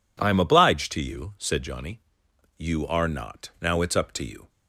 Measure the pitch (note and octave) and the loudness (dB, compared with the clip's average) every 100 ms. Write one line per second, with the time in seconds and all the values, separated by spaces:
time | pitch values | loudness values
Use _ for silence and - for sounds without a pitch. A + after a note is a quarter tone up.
0 | _ - G#2 F#2+ F2 E3 E3+ D2+ - - | _ -2 2 2 6 8 6 4 -4 -6
1 | C2 A#1 E2+ - - D2 C2+ B1 D2 A2+ | -6 -8 -12 -10 -4 -4 -4 -10 -10 -12
2 | _ _ _ _ _ _ D#2+ D#2+ C#2+ E2+ | _ _ _ _ _ _ -4 -2 0 0
3 | E2 C#2+ A1+ - - _ E2+ E2+ F2 G2 | 0 -4 -8 -14 -20 _ -2 0 0 0
4 | - - A#1+ G#1+ G1+ _ | -2 -8 -10 -12 -20 _